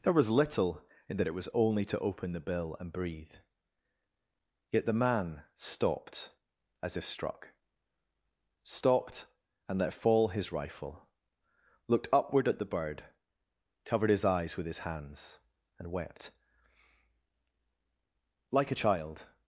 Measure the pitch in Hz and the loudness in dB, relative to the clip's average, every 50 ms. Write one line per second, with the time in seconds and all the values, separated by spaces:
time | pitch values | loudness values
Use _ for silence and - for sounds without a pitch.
0 | - 190 175 160 123 107 113 131 151 147 - - 95 90 82 - - _ - - | 2 4 6 6 6 6 4 4 4 4 2 2 2 0 0 -6 -14 _ -20 -20
1 | _ - - 95 92 82 80 92 92 - - 120 113 110 107 104 101 - - - | _ -8 -2 0 0 0 0 -4 -6 -2 2 2 2 4 2 0 0 0 -2 -2
2 | - 104 92 - - 90 87 85 73 - 90 87 85 80 78 - 90 87 76 90 | -2 -2 -2 -4 -6 -6 -6 -6 -4 -4 -2 -2 -2 -6 -8 -8 -10 -8 -6 -4
3 | 90 87 82 78 78 - - - _ _ _ _ _ _ _ _ _ _ _ _ | -4 -4 -6 -8 -12 -16 -20 -20 _ _ _ _ _ _ _ _ _ _ _ _
4 | _ _ _ _ _ _ _ _ _ _ _ _ _ _ - 110 - 120 107 113 | _ _ _ _ _ _ _ _ _ _ _ _ _ _ 0 0 2 2 0 2
5 | 123 127 123 107 92 85 80 76 - _ _ - - - - - 117 90 76 - | 2 2 2 0 0 -2 -6 -10 -14 _ _ -6 -4 -4 0 2 2 0 0 -2
6 | - - - - - - _ _ _ _ _ _ _ _ _ _ - 90 - 87 | -6 -10 -8 -8 -8 -10 _ _ _ _ _ _ _ _ _ _ -6 -4 -4 -4
7 | 82 - - - - 73 - - - - _ _ _ _ _ _ _ _ _ _ | -2 -4 -4 -2 -4 -6 -8 -8 -18 -20 _ _ _ _ _ _ _ _ _ _
8 | _ _ _ _ _ _ _ _ _ _ _ _ _ - - - - 131 127 - | _ _ _ _ _ _ _ _ _ _ _ _ _ -4 -4 2 4 4 4 4
9 | - - - - - _ _ _ _ _ _ _ _ - 95 92 92 - - - | 2 -2 -10 -10 -10 _ _ _ _ _ _ _ _ -6 -2 0 0 -2 -2 0
10 | - 113 113 110 113 104 92 107 90 - 85 76 73 71 - - 73 69 71 - | 4 4 6 6 4 2 0 -2 -4 -2 -4 -4 -6 -6 -10 -12 -12 -12 -12 -14
11 | _ _ _ _ _ _ _ _ _ _ _ _ _ _ _ _ _ - 117 113 | _ _ _ _ _ _ _ _ _ _ _ _ _ _ _ _ _ 0 0 0
12 | - - - 139 - - - 139 120 123 104 - 104 - - 87 80 76 76 - | 2 4 4 4 4 4 2 2 4 2 0 0 -2 -4 -2 -4 -2 -4 -6 -8
13 | - - _ _ _ _ _ _ _ _ _ _ _ _ _ _ _ - 120 107 | -14 -20 _ _ _ _ _ _ _ _ _ _ _ _ _ _ _ -2 0 2
14 | 107 107 104 95 - 98 92 87 85 85 - - 82 82 82 - - 85 80 78 | 4 4 4 4 4 2 2 2 -2 -4 -4 -6 -4 -4 -6 -6 -4 -6 -6 -6
15 | 73 71 73 - - - - - _ _ _ _ _ _ _ _ 85 85 87 90 | -8 -10 -8 -8 -8 -8 -8 -12 _ _ _ _ _ _ _ _ -10 -6 -6 -6
16 | 80 - - - - - _ _ _ _ _ _ _ _ _ _ _ _ _ _ | -6 -6 -10 -14 -14 -14 _ _ _ _ _ _ _ _ _ _ _ _ _ _
17 | _ _ _ _ _ _ _ _ _ _ _ _ _ _ _ _ _ _ _ _ | _ _ _ _ _ _ _ _ _ _ _ _ _ _ _ _ _ _ _ _
18 | _ _ _ _ _ _ _ _ _ _ - 135 143 - 131 - - 110 98 85 | _ _ _ _ _ _ _ _ _ _ 2 2 2 2 -2 2 4 2 2 2
19 | 78 78 80 - - - _ _ _ | -2 -8 -10 -14 -16 -18 _ _ _